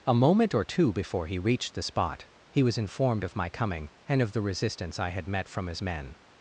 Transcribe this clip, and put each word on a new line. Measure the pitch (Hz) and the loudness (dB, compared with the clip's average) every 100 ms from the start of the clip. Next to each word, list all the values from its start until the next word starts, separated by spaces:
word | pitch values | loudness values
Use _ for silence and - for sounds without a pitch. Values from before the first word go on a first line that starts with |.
| - | 4
"A | |
moment | 120 135 208 226 | 6 6 6 4
or | 117 | 2
two | 90 - 151 | 0 2 2
before | 92 98 95 80 | 2 -2 -4 -2
he | 90 | -2
reached | 98 123 - | 0 0 -2
the | - | -6
spot, | - - 87 - - - - | -4 -2 -2 -4 -16 -20 -4
he | 147 | 2
was | 127 117 | 2 2
informed | 101 - 131 110 | -4 0 0 0
of | 90 | -2
my | 98 87 | -4 -6
coming, | - 110 80 76 - - | -2 -2 -2 -8 -14 -2
and | 135 | 0
of | 113 | 2
the | 117 | 0
resistance | 101 95 113 - 87 95 | -2 -2 -4 -4 -8 -4
I | 90 | -4
had | 90 85 | -4 -4
met | 98 92 | -4 -4
from | - 90 | -6 -6
his | 85 | -4
men. | 95 80 65 - _ - | -6 -6 -10 -16 _ -20